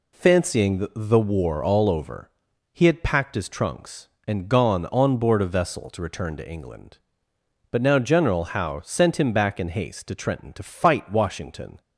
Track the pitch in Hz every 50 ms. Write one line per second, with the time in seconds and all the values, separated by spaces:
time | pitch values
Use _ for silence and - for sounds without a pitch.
0 | _ _ _ _ - 180 180 180 - - - 120 101 98 95 92 104 - _ 113
1 | 107 107 117 113 110 101 101 95 90 82 76 76 62 92 101 107 107 104 85 78
2 | 71 64 60 - - _ _ _ _ _ _ _ _ _ _ - 170 170 160 -
3 | - - - 139 131 - - 113 92 - - - 113 87 62 60 - - - -
4 | - _ _ _ _ - 107 101 90 101 127 127 123 113 101 90 85 - - 123
5 | 135 139 131 117 117 117 113 104 98 90 90 92 87 - - - - - - -
6 | 87 80 - - 95 82 76 69 - - 82 80 69 60 55 52 50 - - _
7 | _ _ _ _ _ _ _ _ _ _ _ _ _ _ - 120 123 139 143 139
8 | 120 110 156 175 165 120 92 85 85 - - 107 90 78 71 73 - - - -
9 | 175 170 156 - 151 123 101 107 104 101 - - 92 85 85 104 85 - - -
10 | - - 98 - - 113 92 - - 69 - - - - - - - 170 151 110
11 | - - 98 110 107 - - - 78 65 - - - 50 50 85 _ _ _